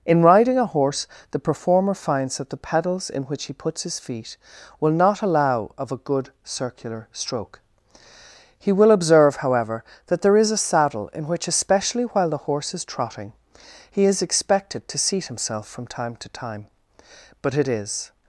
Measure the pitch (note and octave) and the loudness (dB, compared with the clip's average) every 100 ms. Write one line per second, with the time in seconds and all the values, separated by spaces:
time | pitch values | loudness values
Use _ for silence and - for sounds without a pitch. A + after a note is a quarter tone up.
0 | - E3+ E3 G3 A#3 B3+ A#3 D#3 C#3 C#3 | 4 6 6 6 4 0 -2 0 -2 -2
1 | - - _ D3 - D3 - F3+ G3 F#3+ | -10 -18 _ -6 -4 -4 2 2 2 -4
2 | - C#3 C3 - C#3 C3+ - D#3+ F3 F#3 | -2 -2 -2 -8 -10 -12 -2 -2 -2 -6
3 | - C#3 B2+ D3 - C3+ D#3+ - F3 - | -6 -6 -6 -8 -8 -8 -8 -8 -10 -10
4 | - A#2 - - _ - - _ D#3 D#3+ | -10 -10 -12 -20 _ -20 -20 _ 0 4
5 | F#3 G3+ G#3 D#3+ C#3 B2 G2+ - C3+ B2+ | 4 4 0 2 2 0 -4 -8 -8 -8
6 | - C3+ C3 _ - - B2+ _ A#2 A2+ | -2 -2 -4 _ -12 -8 -8 _ -12 -12
7 | A2 - - B2 F#2+ - _ _ _ _ | -12 -12 -8 -6 -8 -16 _ _ _ _
8 | - - - - _ _ - G3 G#3+ G#3+ | -20 -20 -20 -20 _ _ 0 4 6 6
9 | D#3+ D#3+ D3 - C3+ B2 A2 A2+ _ - | 6 8 8 4 0 0 0 -6 _ -20
10 | _ F3 G3+ G#3 G#3+ G#3+ - E3+ D3 A2 | _ 0 4 4 4 0 2 2 2 0
11 | G2+ - D3+ E3+ - - - F#3+ - A#3+ | -8 -8 -6 -4 -2 -4 2 2 2 -4
12 | A#3+ G3+ E3+ D3+ - D3 - F3+ - - | -2 0 0 -2 -2 -4 -4 -8 -8 -6
13 | A#2+ - G#2 _ _ _ - - - - | -6 -6 -14 _ _ _ -20 -20 -8 2
14 | G3 F#3+ F3 - - G3 G3 A#2 - D3 | 2 2 -2 -2 0 0 0 -12 -8 -4
15 | - G3 - A#2 - A2 G#2+ - B2 - | -2 -4 -6 -10 -6 -8 -10 -14 -12 -8
16 | A#2+ A#2 - - A#2+ G#2+ G#2+ _ _ _ | -8 -8 -16 -12 -10 -10 -14 _ _ _
17 | _ - - _ C#3+ C#3 C3+ A2+ G2+ - | _ -20 -20 _ -2 0 0 -2 -4 -10
18 | - _ | -12 _